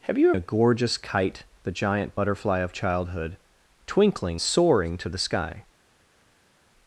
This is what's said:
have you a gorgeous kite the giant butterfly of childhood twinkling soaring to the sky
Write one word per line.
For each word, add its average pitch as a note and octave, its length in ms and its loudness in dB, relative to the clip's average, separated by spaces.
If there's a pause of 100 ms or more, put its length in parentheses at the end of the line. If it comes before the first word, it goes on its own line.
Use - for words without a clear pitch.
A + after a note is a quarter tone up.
have G3+ 120 0
you E4+ 140 6
a F#2+ 80 2
gorgeous A#2 580 2
kite - 460 -2 (180)
the - 80 -6
giant G2+ 480 -2
butterfly G2+ 440 0
of F2+ 120 -2
childhood F2 680 -4 (480)
twinkling G2+ 560 0
soaring G#2 600 2
to - 100 -8
the E2+ 100 -6
sky E2 460 -4 (1200)